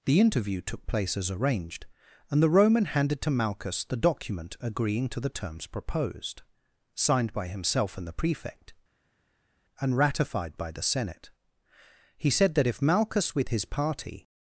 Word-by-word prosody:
The 140 +7 +5
interview 105 - +3
took - - -9
place 100 -4 -1
as 95 -2 -1
arranged, 95 -5 -2 0.5
and 145 +1 +4
the 160 - +6
Roman 210 +5 +7
handed 145 -2 0
to 155 - -1
Malchus 105 -7 -1
the 130 - -5
document 110 - -1
agreeing 115 +1 -2
to - - -6
the 140 - -2
terms 80 - -8
proposed, - - -5 0.5
signed 115 -4 +3
by 100 -4 -4
himself 95 +1 0
and 90 -2 -8
the 85 - -9
prefect, 165 - -5 1.1
and 130 -2 +1
ratified 140 - +1
by 80 -1 -7
the - - -11
senate. - - -1 0.9
He 145 - +2
said 195 +3 +5
that 145 -4 +4
if 120 +3 -2
Malchus 205 +5 +2
with 135 -3 0
his 110 -4 -1
party 150 +1 -4
125 Hz, 160 wpm, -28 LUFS, 100-150 Hz, 1.1 s, Roman